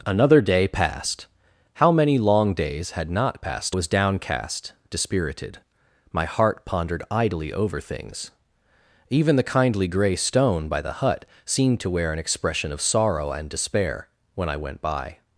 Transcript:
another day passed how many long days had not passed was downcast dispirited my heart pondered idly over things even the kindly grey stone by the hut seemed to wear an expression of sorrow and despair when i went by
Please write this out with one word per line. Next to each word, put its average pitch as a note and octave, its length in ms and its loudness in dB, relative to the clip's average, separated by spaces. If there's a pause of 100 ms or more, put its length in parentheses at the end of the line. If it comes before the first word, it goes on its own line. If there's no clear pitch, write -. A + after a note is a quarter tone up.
another C3+ 380 6
day F#2+ 260 2
passed - 600 -2 (480)
how E3 160 6
many D3+ 260 4
long G#2 380 4
days D2 360 -4
had D#2+ 200 -6
not A2+ 320 -2
passed C#2 340 -6
was F#2 160 -2
downcast - 840 -2 (180)
dispirited - 680 -4 (540)
my D#2+ 120 -2
heart - 400 0
pondered E2+ 480 -4
idly F#2+ 400 -2
over F2+ 280 -2
things - 520 -12 (760)
even D3+ 280 4
the B2+ 120 2
kindly A#2+ 380 2
grey F#2 300 2
stone G2 500 0
by D2+ 160 -2
the - 160 -8
hut B2+ 280 -2 (180)
seemed C3 340 2
to F#2+ 120 -4
wear E2+ 220 0
an D#2 60 -4
expression - 540 -4
of D2 80 -8
sorrow F2 500 0
and D2+ 180 -8
despair D#2+ 600 -4 (260)
when F2+ 140 -4
i D2 80 -4
went D2 240 -8
by D2 380 -6 (180)